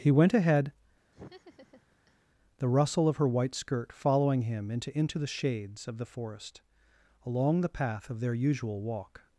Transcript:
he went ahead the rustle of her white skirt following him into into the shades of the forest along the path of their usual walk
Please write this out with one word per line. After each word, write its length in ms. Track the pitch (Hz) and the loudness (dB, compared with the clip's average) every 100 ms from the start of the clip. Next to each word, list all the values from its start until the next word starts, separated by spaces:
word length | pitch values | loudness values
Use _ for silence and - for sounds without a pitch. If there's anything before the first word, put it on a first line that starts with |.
he 80 | 147 | 6
went 240 | 139 175 | 6 6
ahead 380 | 240 170 147 143 _ _ _ _ _ - 370 349 - - 262 _ _ _ _ _ _ _ _ | 4 4 2 0 _ _ _ _ _ -20 -20 -20 -20 -20 -20 _ _ _ _ _ _ _ _
the 100 | 127 | 2
rustle 400 | 131 147 - 156 | 2 2 2 2
of 80 | 147 | 4
her 100 | 139 | 2
white 280 | 123 127 | 2 -2
skirt 360 | - - 123 120 | -4 -4 -6 -6
following 520 | - 143 139 143 135 | -2 2 4 4 2
him 280 | 113 113 101 | 0 -4 -4
into 260 | 120 139 147 | -6 -4 -2
into 220 | 156 170 | -2 -2
the 80 | 147 | -6
shades 640 | - 143 113 101 107 - | -4 -4 -4 -8 -12 -12
of 80 | 113 | -10
the 80 | |
forest 560 | 120 - 117 101 - - _ _ _ _ _ _ | -10 -8 -10 -10 -18 -20 _ _ _ _ _ _
along 360 | 123 120 139 175 | -6 0 2 2
the 140 | 175 | 0
path 340 | - 131 107 - | -2 -4 -4 -8
of 120 | 113 | -6
their 140 | 123 | -4
usual 460 | 117 139 135 113 104 | 0 0 0 -2 -6
walk 440 | 110 110 95 - _ | -6 -8 -10 -20 _